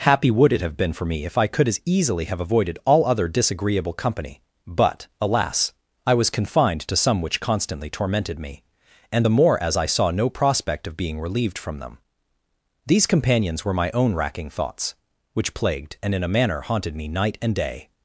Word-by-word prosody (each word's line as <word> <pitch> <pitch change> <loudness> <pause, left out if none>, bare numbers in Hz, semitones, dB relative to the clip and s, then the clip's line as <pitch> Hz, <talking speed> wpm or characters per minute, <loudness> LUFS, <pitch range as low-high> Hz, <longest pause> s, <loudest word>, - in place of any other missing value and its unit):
"Happy 140 -2 +5
would 140 +6 +6
it - - +1
have 85 -4 -4
been 85 +1 -1
for 90 - -6
me 80 -3 -4
if 85 - -9
I - - +5
could 135 +6 +1
as 105 -4 0
easily 175 - +1
have 90 0 -6
avoided 90 0 0
all 150 +4 +6
other 120 -8 +1
disagreeable 100 -2 0
company; - - -5 0.2
but, 85 - 0
alas! - - +1 0.3
I 125 - +6
was 115 -2 +4
confined 105 - +1
to - - -3
some 95 - +3
which 80 - -2
constantly 75 +1 -3
tormented 95 -1 -3
me; 70 -2 -12 0.5
and 115 0 +3
the 115 - +4
more, 110 - +5
as - - 0
I - - +1
saw - - +2
no 105 +9 0
prospect 140 -2 0
of 80 - -11
being 80 -4 -5
relieved 95 +6 -3
from 75 - -8
them. 60 -2 -13 0.9
These 185 +6 +5
companions 120 - +1
were 100 - -1
my 90 -1 0
own 120 -2 +2
racking 75 -1 -5
thoughts, - - -5 0.4
which - - -2
plagued 70 +2 -4
and 100 -1 -1
in 90 -2 -2
a - - -3
manner 115 +5 +1
haunted 100 -9 -4
me 75 0 -8
night 100 +6 -2
and 115 -2 -1
day. - - -5
100 Hz, 200 wpm, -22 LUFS, 85-120 Hz, 0.9 s, would